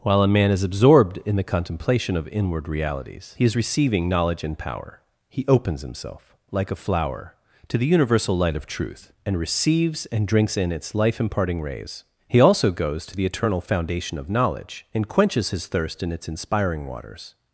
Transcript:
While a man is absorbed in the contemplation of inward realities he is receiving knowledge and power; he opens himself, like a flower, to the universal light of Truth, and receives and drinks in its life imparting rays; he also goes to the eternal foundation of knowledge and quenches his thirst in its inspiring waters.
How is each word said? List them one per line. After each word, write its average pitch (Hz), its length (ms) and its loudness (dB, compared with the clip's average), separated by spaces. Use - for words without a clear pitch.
While 101 200 4
a 101 140 4
man 101 120 6
is 98 140 2
absorbed 101 640 6
in 104 80 0
the 98 80 0
contemplation 90 720 -2
of 78 120 -4
inward 85 380 -2
realities 76 720 -6
he 123 80 2
is 107 100 2
receiving 113 540 0
knowledge 87 380 0
and 78 120 -6
power; - 440 -10
he - 180 -8
opens 107 360 2
himself, - 560 -14
like 98 200 -2
a 92 100 -8
flower, 76 540 -4
to - 80 -2
the 127 160 2
universal 117 460 4
light 85 180 2
of 78 100 -6
Truth, - 460 -8
and 98 120 0
receives 160 680 -2
and 107 200 -2
drinks 107 300 2
in 90 160 0
its - 220 -8
life 107 260 0
imparting 90 400 -2
rays; 65 460 -10
he 120 100 6
also 143 320 6
goes 80 360 -4
to - 80 -14
the 98 100 0
eternal 95 340 0
foundation 85 580 -4
of 71 120 -10
knowledge 107 640 -4
and 110 160 -2
quenches 190 400 0
his 90 160 -6
thirst 82 360 -4
in 85 120 -4
its 82 160 -10
inspiring 82 560 -2
waters. 55 500 -14